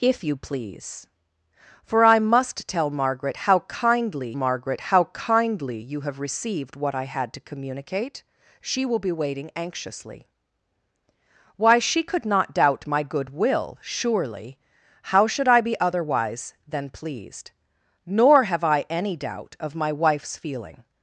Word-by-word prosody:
"If 250 Hz, -3 st, +2 dB
you 150 Hz, -2 st, -1 dB
please; 130 Hz, -7 st, -9 dB, 0.8 s
for 225 Hz, 0 st, +3 dB
I 225 Hz, 0 st, +9 dB
must 235 Hz, +4 st, +2 dB
tell 165 Hz, -5 st, -1 dB
Margaret 135 Hz, -1 st, -3 dB
how 195 Hz, -2 st, +6 dB
kindly 225 Hz, -, -1 dB
Margaret 130 Hz, 0 st, -3 dB
how 185 Hz, -2 st, +6 dB
kindly 220 Hz, -, -1 dB
you 140 Hz, +6 st, -8 dB
have 140 Hz, -1 st, -7 dB
received 140 Hz, -, -5 dB
what 140 Hz, -1 st, -3 dB
I 130 Hz, 0 st, -3 dB
had 130 Hz, -3 st, -5 dB
to -, -, -14 dB
communicate. 140 Hz, -, -7 dB, 0.4 s
She 260 Hz, 0 st, -2 dB
will 235 Hz, -3 st, 0 dB
be 185 Hz, -4 st, -2 dB
waiting 145 Hz, -1 st, -5 dB
anxiously." 170 Hz, +1 st, -9 dB, 1.3 s
"Why, 230 Hz, +2 st, +7 dB
she 330 Hz, +8 st, +2 dB
could 335 Hz, -7 st, -4 dB
not 195 Hz, -2 st, +1 dB
doubt 140 Hz, 0 st, +3 dB
my 150 Hz, 0 st, 0 dB
good 135 Hz, -2 st, -5 dB
will, 195 Hz, -, -1 dB
surely? 135 Hz, -, -3 dB, 0.5 s
How 195 Hz, +3 st, +5 dB
should 260 Hz, +3 st, -1 dB
I 240 Hz, -1 st, +8 dB
be 230 Hz, 0 st, -3 dB
otherwise 165 Hz, -9 st, -1 dB
than 140 Hz, -3 st, -6 dB
pleased? 135 Hz, -9 st, -11 dB, 0.5 s
Nor 250 Hz, +8 st, +7 dB
have 170 Hz, -4 st, -2 dB
I 150 Hz, -3 st, +2 dB
any 175 Hz, +2 st, -3 dB
doubt 140 Hz, -, -9 dB
of 155 Hz, -2 st, -7 dB
my 155 Hz, -2 st, -2 dB
wife's 150 Hz, -1 st, 0 dB
feeling. 130 Hz, -9 st, -10 dB
155 Hz, 145 wpm, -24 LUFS, 140-220 Hz, 1.3 s, I